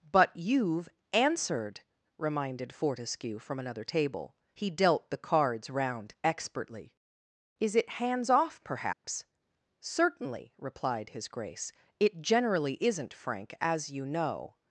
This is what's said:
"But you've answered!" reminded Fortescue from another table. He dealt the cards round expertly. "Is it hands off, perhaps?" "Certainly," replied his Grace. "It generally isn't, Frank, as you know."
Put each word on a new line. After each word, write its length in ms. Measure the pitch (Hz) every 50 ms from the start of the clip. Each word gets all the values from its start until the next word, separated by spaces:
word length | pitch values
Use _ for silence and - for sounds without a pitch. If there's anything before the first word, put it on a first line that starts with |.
| _ -
"But 240 | - 190 180 - _
you've 540 | 170 165 202 262 277 226 170 160 170 170 - _ _ _ _ -
answered!" 680 | 214 254 294 339 330 - - 165 120 107 104 101 - _ _ _ _ _ _ _
reminded 560 | - 160 151 151 147 139 135 131 123 127 123 -
Fortescue 640 | - 160 147 127 120 - - - _ - 117 107 110
from 200 | - - 139 131
another 240 | 127 127 113 - 110
table. 520 | - - 165 151 139 120 85 73 - _ _ _ _ _
He 140 | - 208 196
dealt 400 | 160 147 196 180 156 - _ _
the 80 | 143
cards 520 | - - - 175 156 147 127 117 113 110 -
round 460 | 131 139 135 127 123 113 104 107 - _ -
expertly. 720 | 165 160 - - - _ 135 110 - 113 107 76 - _ _ _ _ _ _ _ _ _ _ _ _ _ _
"Is 160 | 214 214 190
it 140 | 226 - -
hands 400 | - - 240 247 254 254 240 226
off, 340 | 254 277 320 320 - - _
perhaps?" 600 | - 143 120 - 104 - _ _ - - - - _ _ _ _ _ _ _ _ _ _ _
"Certainly," 760 | - - - - 339 349 339 _ - 139 120 - 120 117 _
replied 520 | - 139 135 - - - 131 120 113 107 -
his 180 | - 120 110
Grace. 440 | - - 120 107 90 - - - - _ _ _ _ _ _
"It 220 | 208 208 - 165
generally 560 | 151 - 220 240 247 226 196 165 147 139 131 -
isn't, 320 | 185 240 214 165 127 - -
Frank, 400 | - - 131 117 95 101 _ - _
as 300 | - 165 165 160 147 -
you 140 | 139 135 135
know." 500 | 139 147 165 160 139 107 65 64 - _ _ _ _